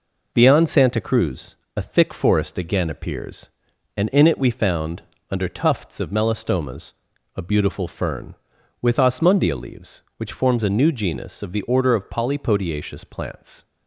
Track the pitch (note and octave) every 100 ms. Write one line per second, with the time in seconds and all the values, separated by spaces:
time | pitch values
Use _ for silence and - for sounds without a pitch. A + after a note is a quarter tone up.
0 | _ _ _ - B2 D3 E3 D3+ C3 A#2
1 | - B2+ D#2+ C2 - - _ - - -
2 | E3 - B2 E2+ D#2 - E2+ G2 E2+ D2+
3 | - C2+ G1+ - - _ _ _ _ -
4 | G#2 C#3+ D#3 - C3 - G2+ E2 D#2 E2+
5 | _ _ _ F#2+ F2+ - E3 C#3 - -
6 | E2+ G#2 A2 A2 - F#2+ C#2+ C2 - _
7 | _ _ _ - F2 G#2 G2 - F2 -
8 | F2 B1+ G#1+ - _ _ _ _ A#2+ A#2+
9 | B2+ - E3+ G3 F#2+ C2+ A#1 - - -
10 | _ _ A2 - C3 A#2+ G#2+ G#2 D3+ B2+
11 | G2 C#2 - - F#2 G#2 - B2+ B2+ A2+
12 | - - B2+ C#3+ - G2+ F2+ D2+ - D2
13 | - - D2+ - - - _ _